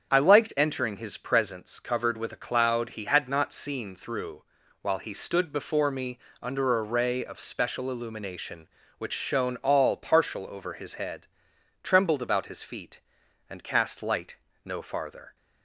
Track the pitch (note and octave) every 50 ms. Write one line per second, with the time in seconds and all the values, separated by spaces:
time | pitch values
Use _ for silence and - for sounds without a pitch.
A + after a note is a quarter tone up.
0 | _ _ C#3 C3+ C#3+ E3+ G3+ A3 A3 - - - D3+ D#3 D3 - B2+ A2+ G#2 F#2+
1 | A2+ G#2 - - - - B2+ A#2 A2 F#2+ F#2+ F2+ - - - - - - A#2+ A#2
2 | A#2+ A#2 A2 A2 A2+ G#2+ - _ - - B2 A#2 A#2 A#2 A#2 A#2 A#2 A2 - A#2
3 | G#2 A2 C#3 D3 C3+ B2 C#3 C#3+ C#3+ - - - - D3 C#3+ C3 A2+ G2 F#2+ -
4 | - - A#2 G#2+ F#2 E2+ D2+ D2+ _ _ _ _ _ _ _ _ _ G2+ F#2+ F#2+
5 | - A2+ G2 - - - - F3 F3 D3+ C#3+ C#3+ - - D#3+ D3+ D3 C#3+ C3+ C3+
6 | B2+ B2+ B2 _ - - - _ - B2 C3+ C3+ C3+ C3 A#2+ A2+ A2 G#2+ A#2 A#2+
7 | B2 B2 B2 B2+ - - - - - - - - B2 - - - B2+ C3 B2+ A#2+
8 | A#2+ A2+ A2 A2 G#2 F#2+ F2+ F2 - - F#2 E2 D#2+ _ _ _ _ _ _ _
9 | A2+ A2 - - - - D3 C3+ B2+ B2+ B2 - - C3 C#3+ C#3 C3+ A#2+ G2+ -
10 | - - D#3+ D#3+ D#3 - - G#2 F#2+ - G2+ G2 F2+ F2+ E2+ - G2 F2+ - -
11 | G2+ F#2 E2 D#2+ - _ _ _ _ _ _ _ _ _ _ _ - - F#3 F#3
12 | G3 E3+ D#3 B2+ B2 G2+ G#2+ G2 - - F#2+ - - - B2+ G#2+ F2+ - - -
13 | _ _ _ _ _ _ _ _ _ _ G2 F#2 - - C3 A#2+ A2 - - -
14 | A2 A2 A2 F#2 F2 - - _ _ _ _ _ _ F#2+ F#2 F2+ E2+ - - F2+
15 | D#2+ D2+ - C#2+ C#2 - _ _ _ _ _ _